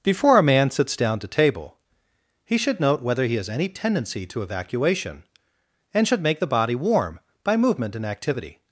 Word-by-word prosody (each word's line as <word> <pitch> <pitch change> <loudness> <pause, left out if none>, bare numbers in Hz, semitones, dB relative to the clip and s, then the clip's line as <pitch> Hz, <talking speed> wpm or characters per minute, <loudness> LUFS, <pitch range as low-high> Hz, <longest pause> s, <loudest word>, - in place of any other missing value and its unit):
Before 225 +8 +6
a - - +5
man 135 -2 +5
sits 135 0 -1
down 110 -3 0
to - - -11
table 155 -2 0 0.7
he 230 - +1
should 240 -3 -1
note 140 -2 +1
whether 125 +1 0
he 120 0 -1
has 105 -2 -4
any 150 - -2
tendency 150 - -3
to 115 - -7
evacuation 120 - -3 0.7
and 215 +1 +3
should 250 -7 +1
make 155 0 0
the - - -1
body 115 -2 +1
warm 205 - 0 0.2
by 205 +2 +1
movement 220 - +1
and 110 -1 -7
activity. 105 -1 -6
140 Hz, 185 wpm, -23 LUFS, -, 0.7 s, Before